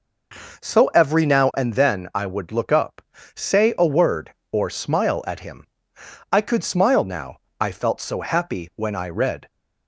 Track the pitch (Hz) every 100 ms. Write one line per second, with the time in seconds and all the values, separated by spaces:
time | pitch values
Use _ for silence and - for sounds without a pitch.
0 | _ _ _ - - - - 220 262 170
1 | 143 160 151 139 131 - 123 107 139 98
2 | 90 101 101 98 87 113 107 151 - -
3 | _ - - - - 196 226 - 170 143
4 | 160 80 71 _ _ 107 95 - - 160
5 | 214 92 - 87 92 64 - _ _ _
6 | - - _ 202 214 233 - 175 214 254
7 | 98 87 67 - _ _ 107 92 117 -
8 | - 104 - 165 175 98 82 - 107 101
9 | 90 87 127 76 - _ _ _